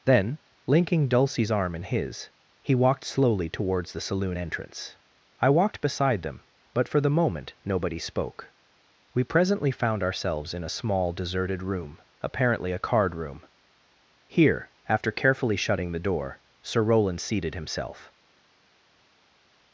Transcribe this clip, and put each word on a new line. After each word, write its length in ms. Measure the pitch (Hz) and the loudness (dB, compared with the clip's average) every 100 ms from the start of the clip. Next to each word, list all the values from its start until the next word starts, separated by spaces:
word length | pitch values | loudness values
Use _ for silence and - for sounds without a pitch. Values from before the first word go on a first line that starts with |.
Then, 340 | - 123 98 151 _ _ | 4 4 4 -4 _ _
linking 420 | - 151 175 165 135 | 2 2 4 2 4
Dulcie's 440 | 123 135 - 107 | 4 2 0 0
arm 240 | 107 90 | 2 0
in 80 | 85 | -4
his, 460 | 90 117 67 - - _ _ _ | -4 -2 -4 -8 -16 _ _ _
he 120 | - | 0
walked 300 | 127 127 135 | 4 4 2
slowly 440 | - - 131 101 82 | -4 2 2 2 -2
towards 440 | - 95 92 82 | -2 0 -2 -2
the 100 | 85 | -10
saloon 380 | - 98 95 87 | -4 -2 -2 -4
entrance. 600 | 85 73 - - - - _ _ _ _ | -6 -8 -10 -14 -16 -18 _ _ _ _
I 80 | 127 | 4
walked 320 | 147 208 - | 4 2 0
beside 420 | 147 - 139 104 | -4 0 0 0
them, 180 | 78 67 _ _ _ | -4 -10 _ _ _
but 140 | - 127 | -2 0
for 120 | 151 | 2
the 100 | 139 | 2
moment 440 | 151 160 80 67 - | 2 2 -2 -10 -10
nobody 340 | - 95 87 82 | -2 0 0 -4
spoke. 520 | - - 73 - - _ _ _ _ _ _ | -4 -4 -4 -8 -18 _ _ _ _ _ _
We 80 | 123 | -4
presently 480 | 127 165 185 202 143 | 2 2 2 2 -2
found 320 | 127 117 107 | 0 -2 0
ourselves 500 | 92 101 95 76 78 | -2 -2 -4 -4 -6
in 100 | 90 | -8
a 60 | 82 | -6
small, 460 | - 113 95 87 | -6 -2 0 0
deserted 500 | 87 87 92 92 92 | -2 -4 -2 -2 -4
room, 380 | 92 92 76 76 _ _ | -4 -4 -6 -14 _ _
apparently 520 | - - 123 113 90 | -8 -2 0 0 -2
a 80 | 90 | -4
card 340 | - 117 95 | 0 2 2
room. 280 | 82 78 71 - _ _ _ _ _ _ _ _ | -2 -8 -10 -18 _ _ _ _ _ _ _ _
Here, 440 | - 143 78 - _ - | 4 4 4 -6 _ -2
after 240 | 110 - | -2 -2
carefully 440 | - 131 135 120 98 | 0 2 2 0 0
shutting 360 | - 95 90 | 0 0 0
the 80 | 85 | -2
door, 400 | 95 85 69 - _ _ | -2 -2 -4 -10 _ _
Sir 200 | - 120 | -2 0
Roland 380 | 107 113 101 87 | 4 4 4 -2
seated 340 | - 104 82 | -2 -2 -2
himself. 580 | 80 76 - - - - _ _ _ _ _ _ _ _ _ _ _ _ _ _ _ _ | -6 -8 -6 -8 -12 -20 _ _ _ _ _ _ _ _ _ _ _ _ _ _ _ _